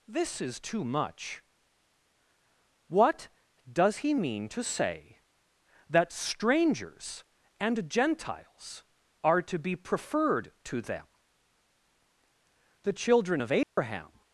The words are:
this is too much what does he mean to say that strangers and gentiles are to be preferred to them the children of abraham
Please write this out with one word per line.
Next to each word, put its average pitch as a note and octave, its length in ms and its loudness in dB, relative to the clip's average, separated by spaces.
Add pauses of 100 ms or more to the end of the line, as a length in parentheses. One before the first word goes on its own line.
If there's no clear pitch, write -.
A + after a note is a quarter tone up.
this D4+ 340 -4
is B2+ 180 -4
too G#3+ 280 -4
much B2 580 -4 (1400)
what A3 400 4 (420)
does F3+ 280 4
he D4 180 0
mean A#2 360 -2
to A#3+ 140 -6
say E2+ 560 -4 (720)
that E3+ 240 2
strangers A3 1120 0 (340)
and G#3+ 300 -2
gentiles - 960 -4 (400)
are E3+ 160 6
to F3 180 -6
be F3+ 160 -2
preferred G#3+ 760 -2 (120)
to A#2+ 160 -4
them F2+ 260 -8 (1800)
the G3+ 100 0
children F#3+ 480 2
of A#2 140 0
abraham A2+ 680 -2 (140)